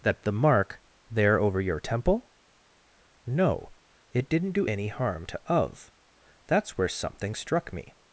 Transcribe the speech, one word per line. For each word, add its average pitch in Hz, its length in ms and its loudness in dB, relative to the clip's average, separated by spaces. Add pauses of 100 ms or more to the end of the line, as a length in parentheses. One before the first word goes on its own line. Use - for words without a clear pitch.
"That 104 200 -2
the 104 80 0
mark, 113 500 2 (300)
there 107 280 4
over 98 220 2
your 87 180 -2
temple?" 170 520 -2 (960)
"No, 135 440 0 (420)
it 127 160 0
didn't 175 240 -2
do 202 120 0
any 104 240 -2
harm 98 400 -4
to - 200 -8
of. 143 440 -2 (560)
That's - 300 -2
where 92 100 2
something - 480 -6
struck - 380 -4
me." - 240 -14 (160)